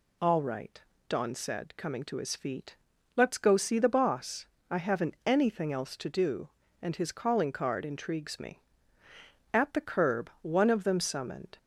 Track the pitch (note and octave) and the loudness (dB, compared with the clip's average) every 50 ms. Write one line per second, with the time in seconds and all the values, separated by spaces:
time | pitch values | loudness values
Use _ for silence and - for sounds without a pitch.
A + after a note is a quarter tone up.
0 | _ _ _ _ F3+ E3+ E3+ D#3+ C#3+ B2+ A2+ G#2+ - - _ - _ _ _ _ | _ _ _ _ 2 4 4 4 2 -2 -6 -6 -8 -12 _ -20 _ _ _ _
1 | _ _ E3 B2+ A#2+ A#2 A#2 - - - A#2 - - - - - - D#3+ C3+ A#2 | _ _ -2 -2 -2 -2 -4 -6 -6 -6 -6 -6 -8 -12 -14 -8 -8 -6 -6 -6
2 | - - C#3 B2+ B2+ - - - - C#3+ C3 - - - - _ _ _ _ _ | -8 -6 -6 -6 -6 -6 -8 -8 -6 -8 -8 -8 -10 -16 -20 _ _ _ _ _
3 | _ _ _ - B3 B3 - - - G#3+ G3 F#3+ - - A3+ A3+ A#3 A#3+ A3 C4 | _ _ _ 2 2 4 2 2 6 6 6 6 4 0 2 2 4 4 4 4
4 | C4 G#3 B2+ C3 - - - - - _ _ _ _ _ F3 F3+ E3 G#3 G3 F3 | 2 2 0 -2 -6 -10 -12 -12 -14 _ _ _ _ _ -4 -4 0 0 0 0
5 | F3 C#3+ - _ _ A3 B3+ C#4+ C#4+ A3+ - - E3 D3+ C#3 C3 C3 - - - | 0 -2 -4 _ _ 2 4 4 4 2 0 -2 -4 -2 -2 -4 -4 -6 -10 -8
6 | - D#3+ - F#3+ F#3 D#3 A#2 - - - _ _ _ _ _ _ - E3+ E3 - | -8 -4 0 0 0 0 0 -4 -8 -12 _ _ _ _ _ _ -6 -6 -4 -4
7 | F3 D#3+ - - - A#3 A#3+ A3 E3 C#3+ C3 - D#3+ C3 A2+ F#2 - D3+ C#3+ C#3 | -4 -6 -6 -4 -2 0 2 2 0 0 -2 -2 -2 -2 -2 -2 -4 -6 -8 -8
8 | - - E3 D#3+ D3+ - - - - - - _ _ _ _ _ _ _ _ _ | -6 -6 -6 -6 -6 -10 -12 -10 -12 -14 -14 _ _ _ _ _ _ _ _ _
9 | _ - - - - - _ _ _ _ - A3 C#4 D4 - D4+ - - - G3+ | _ -20 -20 -20 -20 -20 _ _ _ _ 2 2 2 2 -2 -6 -6 -2 2 2
10 | E3 C#3 A#2 A#2 - - - _ - E3 D#3+ F#3 G#3 A#3 A#3 G#3+ F#3 G3+ F#3 F3+ | 4 4 2 0 -4 -10 -16 _ -6 0 4 4 6 6 4 2 2 0 0 2
11 | - - - C#3+ C3 A#2 - - - - - _ _ | 0 -2 -4 -6 -6 -6 -8 -12 -14 -16 -18 _ _